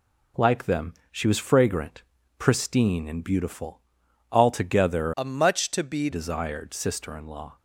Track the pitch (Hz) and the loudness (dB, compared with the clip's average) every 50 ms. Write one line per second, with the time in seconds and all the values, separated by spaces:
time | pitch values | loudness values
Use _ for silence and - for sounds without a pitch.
0 | _ _ _ _ _ _ _ - 117 120 123 120 - - 92 80 78 85 - _ | _ _ _ _ _ _ _ 2 4 4 4 2 0 -2 -2 -2 -2 -8 -12 _
1 | _ _ _ - - 110 104 - - - 147 135 127 113 95 82 73 - _ - | _ _ _ 0 2 2 2 2 2 4 6 6 6 4 2 -2 -4 -6 _ -20
2 | _ _ _ _ _ _ _ _ - - 120 - - - - 127 120 104 90 85 | _ _ _ _ _ _ _ _ 2 2 2 2 -2 -2 0 2 2 2 0 -2
3 | 78 78 80 85 85 - 95 92 87 85 - - - 78 - _ _ _ _ _ | -4 -6 -8 -8 -2 -2 0 0 0 -4 -8 -10 -12 -12 -12 _ _ _ _ _
4 | _ _ _ _ _ _ - 113 120 120 - - 104 90 107 101 95 87 87 82 | _ _ _ _ _ _ 4 6 6 6 4 -2 -4 0 2 2 2 4 2 -2
5 | 80 82 80 - 131 135 131 139 156 180 190 - - - - - 160 131 160 147 | -2 -2 -4 -4 -6 -6 -2 2 2 2 2 0 -6 -4 -4 -6 -6 -4 -4 -4
6 | 147 147 - 85 78 87 82 80 82 78 73 78 76 73 - - - 98 - - | -4 -4 -4 -6 -6 -6 -6 -4 -4 -6 -6 -10 -10 -12 -12 -6 -4 -4 -4 -4
7 | - - 76 76 76 78 76 73 78 76 - _ | -10 -12 -12 -12 -12 -12 -12 -12 -14 -14 -16 _